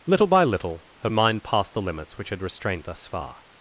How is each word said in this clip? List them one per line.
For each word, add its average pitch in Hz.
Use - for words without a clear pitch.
Little 190
by 185
little, 90
her 113
mind 110
passed 104
the 110
limits 80
which 101
had 95
restrained 92
thus -
far. 95